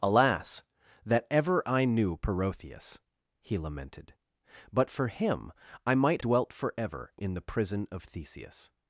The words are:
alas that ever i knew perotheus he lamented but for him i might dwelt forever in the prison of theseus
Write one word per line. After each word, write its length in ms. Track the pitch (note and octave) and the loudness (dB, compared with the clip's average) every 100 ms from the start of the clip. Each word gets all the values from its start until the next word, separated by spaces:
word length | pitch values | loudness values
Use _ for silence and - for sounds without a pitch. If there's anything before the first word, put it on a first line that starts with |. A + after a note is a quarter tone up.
alas 600 | G2 A2 C3 F2 - - _ _ _ - | 4 6 6 2 -4 -14 _ _ _ -20
that 220 | A2 A#2 - | 0 0 4
ever 320 | D3+ D#3 F3+ - | 2 2 0 2
i 180 | C3 | 2
knew 320 | C3 A2+ G2 E2 | 4 4 2 0
perotheus 800 | - F#2 F#2+ F#2 D2 A1+ - - _ _ _ _ | -2 0 -2 -4 -14 -14 -14 -14 _ _ _ _
he 180 | - G2 | -6 -4
lamented 560 | D#2 C#2+ C2+ - - _ _ _ _ - - | -4 -8 -10 -16 -20 _ _ _ _ -20 -4
but 160 | G#2+ C3 | 0 0
for 200 | - B2 | 0 -2
him 420 | - A3 F2 - - - - | 0 -2 -2 -6 -16 -20 -6
i 80 | - | 2
might 300 | C3 C#3 F3 | 4 4 2
dwelt 320 | A#2 A#2+ A#2+ | 4 2 2
forever 580 | - C3 - A2 C#2 - - | -4 -6 -4 -6 -6 -12 -6
in 160 | G2 | -4
the 80 | F2+ | -4
prison 440 | - - G2 G#2 G2+ | -4 -2 0 -2 -4
of 140 | F#2+ - | -10 -12
theseus 680 | - D2+ C#2+ A1+ - - _ | -12 -12 -14 -14 -14 -16 _